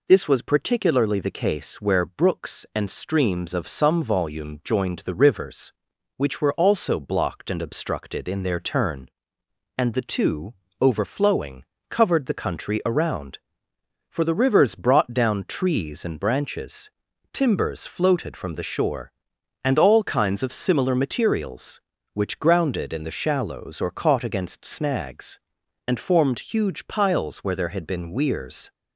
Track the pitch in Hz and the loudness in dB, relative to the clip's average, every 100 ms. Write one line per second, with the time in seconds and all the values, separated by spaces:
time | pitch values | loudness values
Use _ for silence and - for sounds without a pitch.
0 | - 190 - 131 - 147 - 240 180 131 | 6 4 6 0 2 0 2 0 2 2
1 | 110 104 92 - 113 76 - - 101 95 | 2 0 -2 -2 -2 -2 -4 -4 0 2
2 | 87 - 180 - - - - 107 104 - | 0 2 2 2 -4 -4 -2 -2 -2 -2
3 | - 156 120 90 87 90 82 - 151 170 | 0 0 2 0 -2 -4 0 2 2 2
4 | 120 98 80 76 76 76 - 107 92 87 | 0 0 0 -4 -8 -10 0 0 2 -2
5 | - 87 143 110 69 - - _ _ _ | -6 4 4 4 -8 -8 -10 _ _ _
6 | _ - 139 - 147 - 185 202 - 90 | _ -4 -4 0 -2 2 2 4 2 0
7 | 71 95 73 - - 90 80 - - 80 | 0 0 0 -4 -6 -6 -4 -4 -4 -4
8 | - 76 71 98 92 87 - 139 95 71 | -4 -6 -4 -2 -2 -2 -2 -2 -2 -4
9 | 65 _ _ _ _ _ _ - 123 117 | -12 _ _ _ _ _ _ -2 -2 -2
10 | - - 190 76 92 - _ _ 135 107 | -2 0 0 -2 -8 -14 _ _ 2 2
11 | 101 - 202 156 73 65 - _ _ - | -4 0 2 2 -4 -10 -20 _ _ 2
12 | 208 170 131 - 101 85 - 107 117 120 | 4 2 0 -4 -4 -4 -2 -2 0 0
13 | 165 90 69 - _ _ _ _ _ _ | -2 -4 -8 -14 _ _ _ _ _ _
14 | _ - 160 165 254 208 135 - 120 139 | _ -2 0 2 4 6 4 2 4 4
15 | - 120 113 104 95 - 185 139 78 76 | 2 0 2 0 -4 -2 0 0 -2 -4
16 | - 78 101 135 143 - 67 - - _ | -6 -2 -2 0 -2 -6 -6 -8 -8 _
17 | _ _ _ - 262 175 82 67 - - | _ _ _ 0 2 2 0 -2 -8 0
18 | 185 180 78 - 92 78 82 - 107 69 | 2 2 0 -8 -6 -6 -6 -2 -2 -2
19 | 62 _ _ _ _ _ 131 135 185 226 | -10 _ _ _ _ _ 0 4 6 4
20 | 202 135 101 98 131 - - 156 131 127 | 2 0 0 0 0 2 4 4 2 0
21 | 135 - 226 104 71 60 - - _ _ | 0 0 2 0 -4 -6 -6 -8 _ _
22 | _ 104 104 - 151 175 160 92 69 78 | _ -4 -2 0 2 4 2 -2 -4 -6
23 | 78 - 160 143 98 64 58 80 90 - | -6 -4 -2 -2 -4 -6 -8 -4 -4 0
24 | 165 131 117 98 92 - - - 147 120 | 2 2 0 -4 -4 -4 -2 -2 -2 -2
25 | 67 62 - - _ _ _ _ - 123 | -6 -6 -6 -6 _ _ _ _ -4 -4
26 | - 175 139 120 - 220 208 151 - 214 | 2 4 4 0 -4 -2 -2 -4 -8 0
27 | 196 156 78 - 98 90 85 92 80 90 | 2 2 -2 -4 -4 -2 -2 -4 -4 -6
28 | 85 101 147 82 64 - - _ _ | -4 -2 -2 -2 -4 -4 -6 _ _